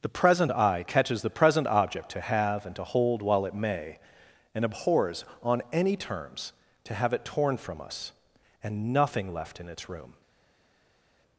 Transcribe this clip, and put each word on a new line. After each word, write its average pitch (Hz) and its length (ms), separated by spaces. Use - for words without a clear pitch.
The 120 80
present 180 420
eye 95 380
catches 127 360
the 110 60
present 156 380
object 101 440
to 104 100
have 104 440
and 90 120
to 98 80
hold 120 360
while 101 240
it 90 80
may; 95 460
and 113 80
abhors, 110 640
on 120 180
any 190 240
terms, 76 560
to - 80
have 117 200
it 120 120
torn 143 320
from 80 240
us, - 320
and 107 300
nothing 120 400
left 80 260
in 87 80
its 85 220
room. 73 260